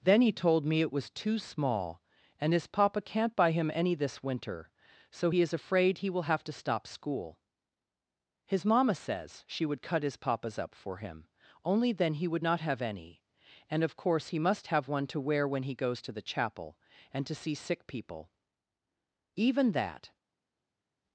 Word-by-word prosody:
Then 195 Hz, +6 st, +8 dB
he 235 Hz, -3 st, +7 dB
told 160 Hz, -5 st, +3 dB
me 160 Hz, +1 st, +3 dB
it 160 Hz, -, +1 dB
was 140 Hz, -1 st, -3 dB
too 215 Hz, +1 st, -1 dB
small 110 Hz, -, -2 dB, 0.4 s
and 155 Hz, +3 st, +2 dB
his 170 Hz, -3 st, +3 dB
papa 205 Hz, 0 st, +3 dB
can't 225 Hz, +3 st, -1 dB
buy 175 Hz, -3 st, +6 dB
him 165 Hz, -1 st, +1 dB
any 175 Hz, +2 st, +2 dB
this 145 Hz, -6 st, -3 dB
winter 125 Hz, -11 st, -5 dB, 0.4 s
so 175 Hz, -, +1 dB
he 175 Hz, +1 st, +4 dB
is 170 Hz, -1 st, +2 dB
afraid 185 Hz, +3 st, +3 dB
he 200 Hz, -, -2 dB
will 180 Hz, -3 st, -2 dB
have 160 Hz, -1 st, +2 dB
to 155 Hz, -, -7 dB
stop 115 Hz, -5 st, -3 dB
school. 115 Hz, -, -6 dB, 1.1 s
His 195 Hz, -1 st, -1 dB
mama 230 Hz, 0 st, +6 dB
says 155 Hz, -, -7 dB
she 165 Hz, -, -2 dB
would 145 Hz, -1 st, -3 dB
cut 165 Hz, -3 st, -1 dB
his 140 Hz, -4 st, -2 dB
papa's 115 Hz, -1 st, -2 dB
up -, -, -6 dB
for 95 Hz, -2 st, -9 dB
him, 85 Hz, -6 st, -12 dB, 0.3 s
only 225 Hz, +7 st, +3 dB
then 170 Hz, -6 st, +1 dB
he 175 Hz, +4 st, -1 dB
would 165 Hz, 0 st, -1 dB
not 165 Hz, 0 st, +2 dB
have 140 Hz, -5 st, -1 dB
any; 90 Hz, -8 st, -6 dB, 0.5 s
and 155 Hz, +1 st, +1 dB
of 160 Hz, -, -1 dB
course 165 Hz, -5 st, +1 dB
he 165 Hz, -, -2 dB
must 185 Hz, +6 st, +1 dB
have 150 Hz, -4 st, +2 dB
one 140 Hz, -1 st, 0 dB
to 150 Hz, +2 st, -4 dB
wear 145 Hz, 0 st, +2 dB
when 135 Hz, -1 st, -1 dB
he 135 Hz, 0 st, -5 dB
goes 125 Hz, -1 st, -2 dB
to -, -, -9 dB
the -, -, -9 dB
chapel -, -, -4 dB, 0.3 s
and 135 Hz, 0 st, -3 dB
to 155 Hz, -, -4 dB
see 155 Hz, +1 st, -4 dB
sick 175 Hz, +4 st, -4 dB
people. 105 Hz, -, -11 dB, 1.0 s
Even 250 Hz, +3 st, +4 dB
that -, -, -3 dB
160 Hz, 190 wpm, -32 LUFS, 135-180 Hz, 1.1 s, Then